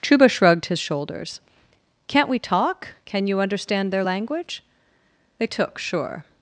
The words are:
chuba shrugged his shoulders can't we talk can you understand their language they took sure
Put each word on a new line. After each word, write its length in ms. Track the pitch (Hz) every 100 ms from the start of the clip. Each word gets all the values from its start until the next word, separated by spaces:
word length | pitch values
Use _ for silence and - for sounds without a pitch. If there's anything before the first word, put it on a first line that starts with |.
chuba 280 | - 285 262
shrugged 360 | - 180 170
his 140 | - 175
shoulders 600 | - 147 147 85 165 - _ _ _ _ _ _ -
can't 220 | 277 285
we 100 | 254
talk 560 | - 185 277 370 - -
can 220 | - 202 196
you 120 | 196
understand 520 | 196 202 - 202 196
their 120 | 190
language 640 | 185 185 226 311 349 - _ _ _ _ _ _ _ _
they 100 | 226
took 320 | - 190 -
sure 460 | - 170 131 - - _